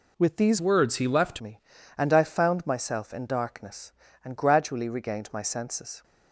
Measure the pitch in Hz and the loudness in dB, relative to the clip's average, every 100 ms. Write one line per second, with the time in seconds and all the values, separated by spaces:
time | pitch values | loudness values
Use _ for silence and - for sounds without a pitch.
0 | _ _ 170 - 214 214 175 196 127 - | _ _ 0 4 2 2 2 4 2 2
1 | 127 143 180 - 110 110 _ - - - | 0 2 0 -4 -14 -14 _ -20 -18 -4
2 | 143 156 156 - 170 175 160 123 - 113 | 4 4 4 2 2 2 -2 -4 -2 -6
3 | 104 104 123 131 120 - 98 - - _ | -6 -10 -4 -4 -4 -8 -16 -16 -20 _
4 | _ _ 131 123 143 151 151 127 117 120 | _ _ -14 0 4 4 4 -6 -4 -4
5 | 110 107 107 110 104 120 123 - - - | -6 -6 -6 -8 -6 -8 -8 -10 -12 -18
6 | _ _ _ | _ _ _